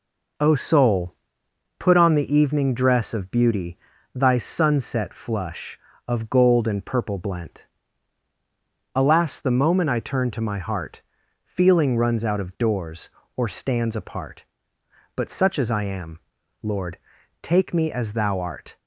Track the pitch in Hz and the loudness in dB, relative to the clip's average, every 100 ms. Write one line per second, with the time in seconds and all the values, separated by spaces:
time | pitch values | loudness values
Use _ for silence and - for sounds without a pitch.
0 | _ _ _ _ 151 151 - 156 127 95 | _ _ _ _ 2 2 4 4 6 2
1 | 87 _ _ _ _ _ _ _ 180 180 | -2 _ _ _ _ _ _ _ 2 4
2 | 170 156 135 147 143 147 135 120 127 123 | 6 4 2 2 2 0 0 2 2 2
3 | - 110 92 120 120 104 87 - _ _ | 0 -4 -2 2 2 2 -4 -10 _ _
4 | _ 127 131 123 - - 156 147 - 120 | _ 0 2 2 -2 0 2 2 0 -4
5 | 98 - - 110 87 - - - _ _ | -4 -8 -6 -4 -4 -8 -14 -16 _ _
6 | - 120 110 131 123 120 110 101 - 127 | -6 -4 0 4 4 4 2 -4 -2 -4
7 | 110 98 98 90 85 - _ _ _ _ | -2 -6 -4 -6 -8 -16 _ _ _ _
8 | _ _ _ _ _ _ _ _ _ 131 | _ _ _ _ _ _ _ _ _ 0
9 | 135 160 165 - 135 123 147 185 156 120 | 2 2 0 -4 -2 2 2 2 0 -2
10 | - 135 127 113 110 98 90 101 78 - | -2 -2 -2 -2 -4 -4 -4 -6 -6 -14
11 | _ _ _ _ _ - 180 175 143 120 | _ _ _ _ _ 2 4 4 4 2
12 | 120 117 110 104 90 - 113 101 82 78 | 2 0 0 -2 -4 -2 0 0 -4 -12
13 | - _ _ - 117 - - 120 117 110 | -16 _ _ -6 -4 -4 -4 -2 -2 -4
14 | - 95 76 - _ _ _ _ _ _ | -6 -10 -10 -14 _ _ _ _ _ _
15 | _ - 117 - 185 156 113 107 104 95 | _ -8 -6 0 0 0 -2 -2 -2 -6
16 | 82 82 _ _ _ _ 107 101 90 90 | -8 -14 _ _ _ _ -6 -4 -6 -10
17 | _ _ _ _ - 175 190 170 160 123 | _ _ _ _ 0 0 2 -2 -2 -2
18 | 110 107 107 95 87 69 - - | -4 -2 -2 -2 -4 -8 -16 -20